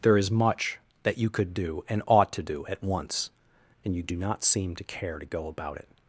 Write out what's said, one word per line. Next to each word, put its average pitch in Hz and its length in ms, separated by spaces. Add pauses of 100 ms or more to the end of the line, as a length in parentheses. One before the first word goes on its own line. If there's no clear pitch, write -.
There 110 160
is 98 140
much 113 480 (240)
that 107 160
you 113 100
could 95 240
do 85 340
and 107 200
ought 104 260
to - 80
do 76 260
at - 160
once, 95 460 (560)
and 95 100
you 87 60
do 85 140
not 98 280
seem 90 320
to - 80
care - 360
to 76 80
go 80 200
about 78 300
it." - 140 (180)